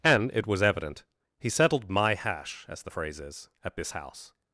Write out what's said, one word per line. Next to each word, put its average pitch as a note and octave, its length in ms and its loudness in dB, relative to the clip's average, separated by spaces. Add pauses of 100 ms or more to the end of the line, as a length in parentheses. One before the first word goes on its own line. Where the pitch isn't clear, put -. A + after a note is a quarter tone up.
And, B2+ 300 6
it G#2+ 120 0
was G2+ 160 2
evident, F2 440 2 (340)
he B2 100 -4
settled C#3 400 2
my G#2 240 4
hash, F2+ 540 -6
as - 160 -14
the - 80 -14
phrase D2+ 320 -6
is, C#2+ 280 -14 (140)
at - 160 -8
this E2+ 140 -8
house. - 460 -12 (180)